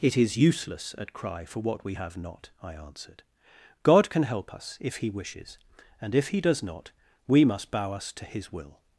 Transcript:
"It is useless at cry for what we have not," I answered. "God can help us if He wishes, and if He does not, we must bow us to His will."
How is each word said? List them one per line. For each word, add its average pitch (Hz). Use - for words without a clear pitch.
"It 135
is 113
useless 117
at -
cry 85
for -
what -
we 98
have 90
not," 85
I 87
answered. 76
"God 175
can 160
help 113
us -
if -
He 113
wishes, 95
and 104
if 139
He 196
does 170
not, 85
we 147
must 104
bow 101
us 98
to -
His 98
will." 73